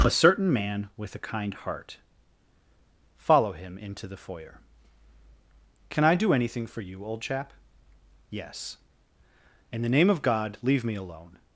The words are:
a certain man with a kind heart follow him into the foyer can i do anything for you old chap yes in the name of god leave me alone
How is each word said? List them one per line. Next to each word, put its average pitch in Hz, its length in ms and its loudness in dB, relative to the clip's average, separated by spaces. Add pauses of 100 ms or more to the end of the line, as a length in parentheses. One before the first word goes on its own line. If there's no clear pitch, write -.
a 123 60 6
certain 190 420 6
man 101 460 0
with 104 160 -8
a - 60 -12
kind 104 340 -4
heart - 440 -8 (1200)
follow 127 320 4
him 90 260 -12
into 101 300 -10
the 92 100 -10
foyer 82 420 -14 (1300)
can 151 120 2
i 160 120 6
do 185 180 2
anything 120 320 0
for 113 160 -10
you 95 240 -12
old 113 160 -6
chap 135 320 -6 (800)
yes - 460 -10 (960)
in 117 120 -4
the 117 60 0
name 151 200 6
of 165 140 0
god 107 400 0
leave 127 200 2
me 113 120 -2
alone 85 420 -12 (180)